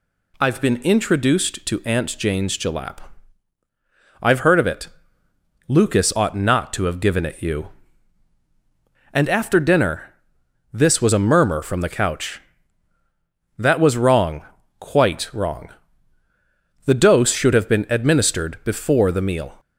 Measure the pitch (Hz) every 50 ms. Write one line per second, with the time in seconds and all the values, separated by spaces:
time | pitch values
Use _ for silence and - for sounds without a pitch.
0 | _ _ _ _ _ _ _ _ 139 131 127 - - 131 120 120 - 170 202 226
1 | - - 175 143 123 131 147 185 - - - - - - 113 - - 117 113 123
2 | - - - - - 107 98 95 98 95 - - - 92 80 78 - - - -
3 | - - - - - _ _ _ _ _ _ _ _ _ _ _ _ _ _ _
4 | _ _ _ _ - 117 131 127 - 156 180 175 135 95 - - - - - _
5 | _ _ _ _ _ _ _ _ _ _ _ _ _ - 127 156 214 196 - 98
6 | - - - 110 107 - - 98 98 107 123 117 - - - - 95 87 87 90
7 | 101 104 87 92 82 78 - - - 82 76 73 78 - - _ _ _ _ _
8 | _ _ _ _ _ _ _ _ _ _ _ _ _ _ _ _ _ _ _ _
9 | _ _ - 139 147 143 170 220 220 - 196 175 147 143 180 175 120 85 78 -
10 | - - _ _ _ _ _ _ _ _ _ _ _ _ - 110 139 165 156 -
11 | 120 110 110 101 101 110 151 175 156 101 80 76 - - - 90 87 85 - -
12 | 107 90 78 - - - - - _ _ _ _ _ _ _ _ _ _ _ _
13 | _ _ _ _ _ _ _ _ _ _ _ - 107 135 - 143 160 151 120 120
14 | 117 127 127 117 92 80 78 76 - - _ _ _ _ _ _ - - - 143
15 | 131 101 80 - - - - 113 98 82 73 - - - - _ _ _ _ _
16 | _ _ _ _ _ _ _ _ _ _ _ _ _ _ _ _ _ - 131 120
17 | 170 208 202 127 120 - - - - 131 120 113 101 - 113 104 104 - 120 113
18 | 113 143 160 143 - - - 92 80 82 - - _ 117 107 - - - 147 123
19 | 104 92 87 95 95 98 90 80 71 65 - _ _ _ _